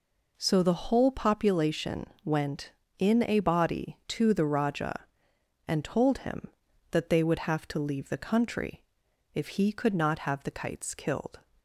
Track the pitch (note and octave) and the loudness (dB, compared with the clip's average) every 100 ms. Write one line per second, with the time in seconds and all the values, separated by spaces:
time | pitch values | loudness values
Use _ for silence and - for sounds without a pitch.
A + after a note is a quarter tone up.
0 | _ _ _ _ - F#3+ F3+ E3+ - A#3 | _ _ _ _ 0 2 4 0 2 4
1 | C4 C4 G#3+ G#3+ G#3 F3+ D#3 D#3 - - | 4 2 -2 2 2 2 0 0 -6 -6
2 | - - D#3+ D3+ C#3+ C#3 - _ _ _ | -10 -10 -2 0 0 -6 -12 _ _ _
3 | F#3+ A#3 - G#3+ F3+ E3+ E3 - - - | 2 4 4 2 2 2 2 -2 -6 -14
4 | - - A3+ G3+ D3+ D3 C#3+ - - - | -14 0 2 4 2 2 0 -2 -8 -8
5 | - _ _ _ _ _ - D#3+ - A3 | -12 _ _ _ _ _ -4 -4 0 2
6 | C4 B3+ - - - _ _ _ _ E3+ | 2 2 -6 -10 -12 _ _ _ _ -2
7 | - E3 D#3+ D#3+ - D#3+ - D#3 D3 C#3 | 2 2 4 0 0 -4 -4 -6 -4 -4
8 | - C#3 - A3+ A#3 - - - _ _ | -6 -8 0 0 0 -4 -8 -10 _ _
9 | _ _ _ - C#3+ - G3+ G#3 A#3 F#3+ | _ _ _ -8 -6 -2 -2 0 -2 0
10 | D3+ D#3 - C#3 - - - - - - | 0 -2 -4 -6 -8 -8 -10 -10 -12 -8
11 | - C3+ - - _ _ | -6 -6 -8 -16 _ _